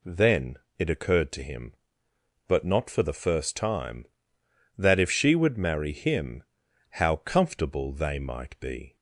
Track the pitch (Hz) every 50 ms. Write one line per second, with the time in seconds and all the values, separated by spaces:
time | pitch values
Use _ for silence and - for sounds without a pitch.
0 | _ 90 87 87 107 117 107 78 65 64 65 - _ _ _ - 90 80 80 -
1 | - - 90 87 78 71 - - 67 69 69 60 60 55 _ _ _ _ _ _
2 | _ _ _ _ _ _ _ _ _ - 92 82 - 87 95 110 - - - -
3 | 92 80 73 - - 90 85 78 76 - - - 107 110 107 82 62 60 58 60
4 | 60 _ _ _ _ _ _ _ _ _ _ _ _ _ _ - 95 95 95 92
5 | 92 - - - - 143 160 170 165 151 123 104 90 85 78 76 76 76 73 -
6 | - 156 156 98 73 64 60 64 - _ _ _ _ _ _ _ _ _ - -
7 | 82 80 80 - _ - - 180 180 - - - 80 71 71 71 69 69 69 71
8 | 76 73 71 69 69 65 62 62 65 - - _ - 65 64 60 - 67 _ _